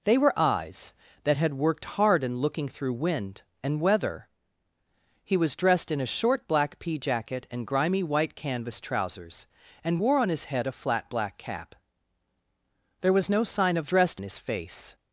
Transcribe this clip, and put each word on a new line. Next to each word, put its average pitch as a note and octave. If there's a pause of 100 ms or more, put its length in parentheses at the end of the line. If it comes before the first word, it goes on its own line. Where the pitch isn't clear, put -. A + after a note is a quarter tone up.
They A3+
were C#4
eyes G2 (300)
that C#3+
had D3+
worked D3+
hard G3+
in B2
looking C#3+
through C3
wind A#2+ (180)
and D3
weather. D#3+ (960)
He F#3+
was E3
dressed F3+
in C#3+
a C3
short A#3+
black D3
pea D#3+
jacket B2+
and A#2+
grimy E3+
white D#3
canvas A#2+
trousers, F#2 (360)
and E3+
wore B3+
on A#3
his D#3+
head C3
a C3+
flat A#2+
black G#2+
cap. E2+ (1300)
There F#3+
was F#3+
no G#3+
sign F#3
of D3+
dressed F3+
in F#2+
his G2
face. - (160)